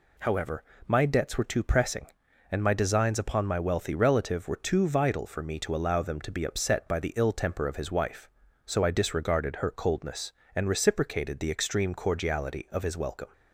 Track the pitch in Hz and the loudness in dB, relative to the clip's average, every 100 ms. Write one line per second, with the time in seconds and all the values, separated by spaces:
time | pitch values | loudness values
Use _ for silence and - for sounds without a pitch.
0 | _ _ 123 95 78 78 _ - - 117 | _ _ 0 0 -2 -6 _ -18 2 4
1 | 147 135 - - 113 120 - 127 120 - | 4 2 2 -2 0 -2 2 2 2 -4
2 | - _ _ _ _ 95 104 104 95 107 | -10 _ _ _ _ 0 2 2 4 4
3 | 113 110 - 110 101 87 87 85 - 78 | 4 0 0 0 0 0 0 0 -2 2
4 | 123 131 - 87 80 - - 180 185 139 | 4 4 2 -4 -4 -6 0 2 4 2
5 | 143 85 - - 78 80 - 80 85 87 | 2 0 -6 -8 -6 -6 -2 0 2 0
6 | 82 76 - 95 80 - - - - 82 | 0 -6 -6 -4 -4 -2 0 -2 0 -4
7 | 87 - 113 - 92 87 71 - 85 90 | -2 0 0 2 -4 -2 -4 -4 -2 -2
8 | 76 - - _ - _ - - 87 90 | -2 -6 -20 _ -20 _ -4 2 2 2
9 | 98 82 80 82 73 - 85 - 92 80 | 0 0 0 0 0 -4 -4 0 0 0
10 | 73 - - _ _ - 95 95 - - | -4 -10 -12 _ _ -2 0 4 4 2
11 | - 85 73 69 78 76 - 104 95 90 | -2 -2 -4 -4 -4 -2 -2 0 0 0
12 | 98 85 85 76 69 73 - 92 95 85 | 0 0 0 -2 -4 -8 -6 -4 -4 -4
13 | 69 - - _ _ | -6 -6 -16 _ _